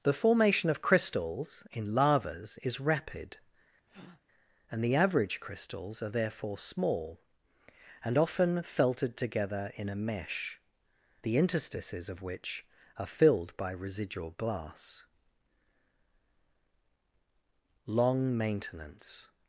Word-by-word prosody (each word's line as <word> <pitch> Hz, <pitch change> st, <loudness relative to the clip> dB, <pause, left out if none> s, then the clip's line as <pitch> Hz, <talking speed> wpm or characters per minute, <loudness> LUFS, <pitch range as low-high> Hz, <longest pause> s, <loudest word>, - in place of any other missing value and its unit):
The 140 Hz, -, +5 dB
formation 210 Hz, 0 st, +5 dB
of 150 Hz, -, -3 dB
crystals 80 Hz, -, +2 dB
in 105 Hz, -2 st, -5 dB
lavas 135 Hz, -4 st, +3 dB
is 130 Hz, 0 st, -2 dB
rapid, 150 Hz, +1 st, -2 dB, 1.3 s
and 115 Hz, 0 st, -2 dB
the 125 Hz, +3 st, +3 dB
average 150 Hz, -, +3 dB
crystals 110 Hz, +5 st, -9 dB
are 110 Hz, -, -4 dB
therefore 110 Hz, -2 st, -3 dB
small, -, -, -2 dB, 0.8 s
and 120 Hz, +5 st, +1 dB
often 175 Hz, +2 st, +3 dB
felted 125 Hz, -4 st, +1 dB
together 105 Hz, -4 st, -3 dB
in 100 Hz, -2 st, -5 dB
a 100 Hz, -, -6 dB
mesh, 105 Hz, -5 st, -4 dB, 0.6 s
the 115 Hz, +3 st, 0 dB
interstices 155 Hz, -, 0 dB
of 95 Hz, 0 st, -10 dB
which 90 Hz, 0 st, -7 dB, 0.3 s
are -, -, -5 dB
filled 150 Hz, -, +5 dB
by 95 Hz, -1 st, -3 dB
residual 95 Hz, -3 st, -6 dB
glass. 95 Hz, -5 st, -6 dB, 2.8 s
Long 125 Hz, +3 st, +3 dB
maintenance 100 Hz, -9 st, -5 dB
115 Hz, 100 wpm, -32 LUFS, 100-140 Hz, 2.8 s, The